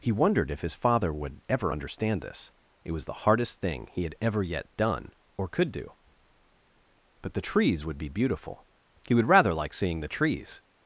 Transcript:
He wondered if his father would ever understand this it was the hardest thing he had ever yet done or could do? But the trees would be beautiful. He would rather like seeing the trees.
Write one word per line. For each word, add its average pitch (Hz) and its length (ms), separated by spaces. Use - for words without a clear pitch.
He 120 100
wondered 117 380
if 73 120
his 82 120
father 113 400
would 73 340
ever 104 240
understand 78 520
this - 320
it 85 80
was 80 120
the - 200
hardest 113 340
thing 73 320
he 90 140
had 78 160
ever 104 220
yet 82 340
done 104 360
or 95 120
could 170 240
do? - 200
But 95 120
the - 80
trees 101 440
would 78 140
be 73 120
beautiful. 101 580
He 123 60
would 117 100
rather 135 300
like 76 180
seeing 82 280
the 76 60
trees. - 540